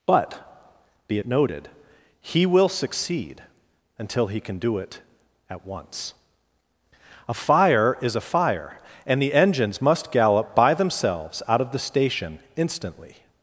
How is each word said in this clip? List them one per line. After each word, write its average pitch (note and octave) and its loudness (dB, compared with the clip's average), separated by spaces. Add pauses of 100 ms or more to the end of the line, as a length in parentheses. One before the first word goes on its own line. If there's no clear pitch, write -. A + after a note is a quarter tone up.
But, - 2 (680)
be G#2 -2
it G#2 -4
noted, A#2+ 0 (520)
he F3 0
will F#3 4
succeed C#3 -6 (560)
until A2+ -2
he G2+ -6
can F#2+ -8
do A2+ -2
it - -12 (480)
at F#2 -14
once. - -12 (1120)
A A#2+ -6
fire B2+ 2
is A#2 -4
a A#2 -2
fire, G#2+ -2 (240)
and C3+ 0
the C#3 0
engines C#3+ 2
must D3+ 0
gallop A2 4
by B2+ 6
themselves G2 -4
out A#2 2
of B2 -4
the C3 -6
station B2 -2 (180)
instantly. F#2+ -8 (260)